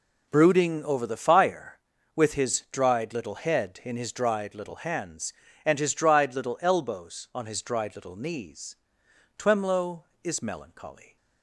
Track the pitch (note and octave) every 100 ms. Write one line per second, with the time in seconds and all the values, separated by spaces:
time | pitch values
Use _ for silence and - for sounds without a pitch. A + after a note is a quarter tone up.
0 | _ _ _ D3 E3+ F#3 F3 D#3 D3+ C3+
1 | A#2 A2 - F3 C#3+ F2 - - _ _
2 | _ - D3+ C#3 B2+ - _ C3+ C3 A#2+
3 | A2 A#2 A2 G2 D#3+ D3+ G2 - B2+ A#2+
4 | A#2 - A#2+ G#2+ G#2 G#2 G2 E2+ D#3+ D#3
5 | F#2 D#2+ - _ _ _ D#3 C#3+ D3 -
6 | D#3+ D3+ C#3 B2+ B2 A#2+ F3 F#3 B2 F#2+
7 | E2+ - - B2+ A2 G#2 - A#2+ G#2+ G#2
8 | F#2 F#2 D3 E3 E2+ - - - _ _
9 | _ _ _ - G3+ G#3 F#3+ F#3 F3+ E3+
10 | _ _ E3+ D3+ A2+ E2 C#2+ - D#2+ C2+
11 | - _ _ _